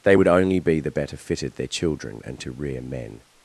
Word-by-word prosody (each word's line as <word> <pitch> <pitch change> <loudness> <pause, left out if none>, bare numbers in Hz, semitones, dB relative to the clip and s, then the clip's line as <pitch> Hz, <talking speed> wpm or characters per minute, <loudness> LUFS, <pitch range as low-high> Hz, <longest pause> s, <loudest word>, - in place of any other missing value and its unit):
They 100 - +8
would 95 0 +7
only 90 +1 +5
be 80 -1 +2
the 75 0 -4
better 70 -3 -4
fitted - - -5
their 65 - -5
children 80 -1 -4
and - - -12
to 65 - -9
rear 65 0 -7
men. 65 0 -11
75 Hz, 225 wpm, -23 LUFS, 65-90 Hz, -, They